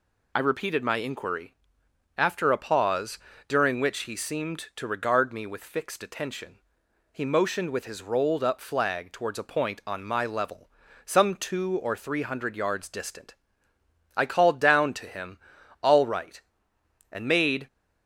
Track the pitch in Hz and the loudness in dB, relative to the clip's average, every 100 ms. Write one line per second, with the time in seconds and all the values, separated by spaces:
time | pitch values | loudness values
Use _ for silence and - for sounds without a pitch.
0 | _ _ _ 120 139 135 196 156 123 113 | _ _ _ 0 0 0 -2 -2 0 -2
1 | 123 135 98 87 87 _ _ _ _ _ | -2 -6 -6 -6 -8 _ _ _ _ _
2 | _ - 160 - 151 127 - 151 104 92 | _ -2 -2 0 0 0 2 2 2 0
3 | 113 - - - _ 143 143 123 139 - | -4 -14 -18 -20 _ 2 2 2 -2 -2
4 | - 107 - 151 156 160 - - 123 101 | -10 -8 -6 -4 -4 -8 -12 -10 -6 -4
5 | 117 123 127 113 104 98 - 160 - - | 2 2 2 -4 -8 -10 -8 -8 -8 -14
6 | 98 - 143 - 85 92 _ _ _ _ | -14 -8 -8 -8 -14 -20 _ _ _ _
7 | _ - 139 151 190 - 175 131 - 101 | _ -6 0 2 2 -2 -4 -4 -6 -14
8 | 95 120 147 156 127 - - 139 107 90 | -2 0 2 2 0 -2 -4 0 0 -2
9 | 90 - 117 104 104 156 117 101 - 98 | -8 -6 -6 -6 -4 -2 -2 -4 -8 -8
10 | 98 117 120 110 101 - - _ _ - | -2 -2 -2 -4 -6 -8 -20 _ _ -20
11 | - 180 202 190 - 185 185 185 117 110 | 2 4 4 0 -4 -4 -2 -2 -2 -4
12 | - 147 123 127 120 107 101 101 - 101 | -4 -6 -4 -6 -6 -4 -4 -4 -6 -10
13 | - - - _ _ _ _ _ _ _ | -10 -14 -20 _ _ _ _ _ _ _
14 | _ - 135 - 175 139 147 147 147 123 | _ -2 0 6 4 6 6 6 4 -2
15 | 107 95 92 92 - - - - 127 147 | -12 -10 -12 -14 -20 -20 -20 0 6 8
16 | 127 101 85 - _ _ _ _ _ _ | 6 -2 -6 -18 _ _ _ _ _ _
17 | _ 98 120 170 156 135 135 _ _ _ | _ -8 2 4 4 0 -6 _ _ _